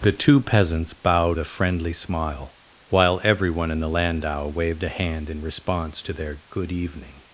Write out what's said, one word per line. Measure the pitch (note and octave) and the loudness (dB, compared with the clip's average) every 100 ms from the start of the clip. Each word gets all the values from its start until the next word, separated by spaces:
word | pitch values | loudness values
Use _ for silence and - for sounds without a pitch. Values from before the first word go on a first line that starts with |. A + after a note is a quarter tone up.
The | G#2 | 2
two | F#2+ - C#3+ | 4 6 6
peasants | - A2 F2 E2 E2 | 6 4 4 0 -4
bowed | - F2+ E2+ E2+ E2 | -2 2 4 4 0
a | |
friendly | D#2 - F#2 F2+ E2 | -4 -2 0 0 -4
smile, | E2+ - E2+ D#2+ C#2+ C#2+ - - - - | -6 -4 -4 -4 -6 -12 -18 -20 -20 0
while | F#2+ F2+ F2+ | 4 4 4
everyone | G#2+ G2 F#2 E2 E2 | 2 2 2 0 -2
in | D#2+ | -2
the | D#2 | 0
landau | E2+ F2 E2 D#2 D2 D2 | 0 0 0 -4 -4 -4
waved | D#2 E2 E2 | -2 -2 -2
a | E2+ | -6
hand | - F2+ D#2+ D#2 | -4 -4 -4 -6
in | D2+ | -8
response | D#2+ - - F2+ D#2+ D2+ | -6 -6 -4 -4 -4 -8
to | - | -10
their | E2 D#2 D2 - | -8 -8 -10 -10
"Good | G2 F2 | -8 -6
evening." | F2+ E2+ D2 C2 - - | -4 -6 -8 -16 -20 -20